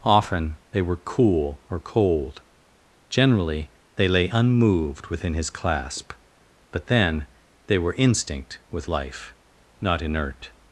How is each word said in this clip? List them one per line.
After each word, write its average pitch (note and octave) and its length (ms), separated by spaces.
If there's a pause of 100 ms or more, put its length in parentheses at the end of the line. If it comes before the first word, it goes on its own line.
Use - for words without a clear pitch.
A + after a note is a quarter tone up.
Often F#2+ 540 (140)
they G2+ 100
were F2 160
cool D#2+ 640 (100)
or F2 100
cold; E2 640 (680)
generally F2+ 640 (260)
they G2 100
lay F2+ 220
unmoved A2+ 800
within E2 260
his E2 180
clasp, C#2+ 640 (580)
but - 160
then E2 400 (400)
they G2 120
were E2+ 160
instinct A2+ 640 (120)
with E2+ 200
life, C#2+ 480 (440)
not F2 220
inert. D#2 480 (220)